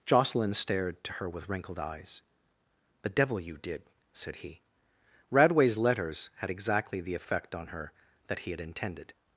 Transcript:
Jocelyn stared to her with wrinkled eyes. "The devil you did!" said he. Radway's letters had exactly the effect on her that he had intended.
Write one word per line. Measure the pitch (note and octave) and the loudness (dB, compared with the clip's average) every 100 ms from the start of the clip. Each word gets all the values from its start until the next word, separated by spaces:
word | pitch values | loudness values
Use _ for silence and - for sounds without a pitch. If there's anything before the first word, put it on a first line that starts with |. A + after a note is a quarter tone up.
Jocelyn | - B2+ C3+ B2 G#2+ | 6 6 6 0 0
stared | - - F#2+ F#2 E2 | 0 0 0 -2 -6
to | - | -12
her | - F#2 | -8 -8
with | E2+ E2+ | -8 -6
wrinkled | F#2+ F2 F2 | -6 -6 -8
eyes. | D#2 D#2 E2+ - _ _ _ _ _ _ _ _ | -8 -10 -14 -16 _ _ _ _ _ _ _ _
"The | G#2+ | -2
devil | G#2 C3+ G#2 | 2 2 0
you | E2+ D2+ | -6 -10
did!" | F2+ D2 _ _ _ | -8 -8 _ _ _
said | - - - | -10 -10 -10
he. | D2+ D#2+ _ _ _ _ _ _ _ | -14 -16 _ _ _ _ _ _ _
Radway's | C3 D#3+ D#3+ C3 G#2+ | 6 8 8 6 6
letters | A#2+ A#2 E2 D2+ - - | 2 2 -2 -4 -10 -8
had | F#2+ | -6
exactly | F#2 G2 G#2 - F#2+ | -4 0 0 0 -8
the | F2 | -4
effect | E2+ - F2+ - | -6 -2 -4 -4
on | E2+ E2 | -10 -8
her | E2 D#2 _ _ _ - | -10 -12 _ _ _ -8
that | F#2+ | -6
he | - | -6
had | E2+ | -8
intended. | E2 - G#2 E2 - - _ | -8 -6 -6 -6 -14 -20 _